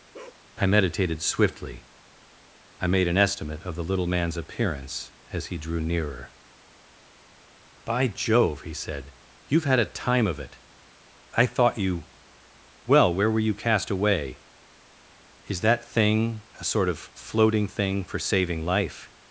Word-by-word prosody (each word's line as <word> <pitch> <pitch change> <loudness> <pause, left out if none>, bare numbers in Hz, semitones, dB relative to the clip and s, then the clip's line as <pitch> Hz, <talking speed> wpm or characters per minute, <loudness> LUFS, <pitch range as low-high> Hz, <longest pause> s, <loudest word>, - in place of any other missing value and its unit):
I 100 - +3
meditated 95 -4 +2
swiftly. - - 0 1.0
I 90 - 0
made 95 0 +3
an 85 +2 0
estimate 75 -6 +1
of 90 -3 -7
the 85 - -4
little 90 -1 -1
man's 85 -1 -1
appearance 70 -3 -5 0.2
as - - -5
he 90 - -6
drew 80 +2 -4
nearer. 80 -5 -4 1.5
"By 125 +3 +1
Jove!" 110 - +2
he - - -9
said, 70 -2 -7 0.3
"you've 155 -1 +2
had 130 - +5
a 115 - +1
time 125 -3 +1
of 75 -6 -3
it! 65 - -13 0.8
I 120 +2 +6
thought 120 -2 +2
you, 95 -3 -2 0.8
Well, 85 - +6
Where 105 +4 +2
were 110 0 +1
you 110 -2 +1
cast 110 -1 +1
away? 95 -9 0 1.1
Is 90 -3 -4
that 120 +1 +2
thing 110 0 +2 0.2
a - - -10
sort - - +2
of - - -5
floating 110 - +2
thing 100 -1 -1
for 90 - -6
saving 90 -5 0
life?" 90 0 -2
95 Hz, 145 wpm, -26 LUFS, 85-110 Hz, 1.5 s, I